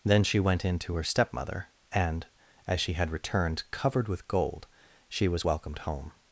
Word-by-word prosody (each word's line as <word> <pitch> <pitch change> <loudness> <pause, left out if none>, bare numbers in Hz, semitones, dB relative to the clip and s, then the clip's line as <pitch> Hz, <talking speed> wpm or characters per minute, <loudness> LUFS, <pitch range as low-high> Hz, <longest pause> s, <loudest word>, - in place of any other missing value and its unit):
Then 105 0 +7
she 105 +2 +4
went 95 -1 +3
in 90 -2 +1
to 85 +1 -4
her 80 - -1
stepmother, - - +1 0.2
and 85 -4 +1 0.4
as 90 -1 +1
she 90 - +1
had 85 -1 0
returned 80 +1 0
covered 130 -3 +1
with 90 -3 -5
gold - - -1 0.4
she 100 - +1
was 85 -1 0
welcomed 80 -2 -1
home. 75 -4 -6
90 Hz, 180 wpm, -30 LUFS, 80-95 Hz, 0.4 s, Then